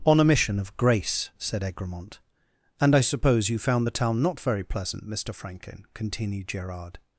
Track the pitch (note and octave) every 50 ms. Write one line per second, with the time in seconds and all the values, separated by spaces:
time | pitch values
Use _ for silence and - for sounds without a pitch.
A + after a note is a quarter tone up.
0 | - D#3 D#3 D#3 D3+ D#3 D3+ C#3 - - G2+ G2+ G2 - - - A#2+ B2 A#2 G#2
1 | - - - - - - _ _ - - - G2+ G2 F#2+ F2+ - G2 F2+ F2+ F2
2 | F2 G#2 - - _ _ _ _ _ _ _ _ _ _ _ _ D3 C#3+ C#3+ C#3
3 | B2+ - - B2 - C#3+ B2 A2+ G#2 G#2+ A#2 G#2+ - C3+ B2 A#2+ A#2+ A#2 - -
4 | B2 A#2 A2+ A2+ C3+ F3+ E3+ - - C#3 A2 G2+ F#2 _ - G#2 F#2 - - F#2+
5 | - G#2 G#2+ - - - G#2 - - F#2+ F#2 F2+ - - - - G2+ _ _ -
6 | A2+ G#2 - - A2+ G2+ G2+ G2 F#2 - - G2 F2+ F#2 F2+ F2+ F2 E2+ - -
7 | _ _ _